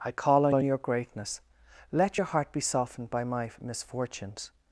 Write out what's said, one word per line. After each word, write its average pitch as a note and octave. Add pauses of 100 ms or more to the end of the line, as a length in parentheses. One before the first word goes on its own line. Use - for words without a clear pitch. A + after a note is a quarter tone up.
I B2
call C#3+
on C#3
on C3+
your C3+
greatness. A#2+ (500)
Let F3+
your F#3+
heart D3+
be D3
softened B2
by A#2+
my A#2+ (100)
misfortunes." A#2+ (200)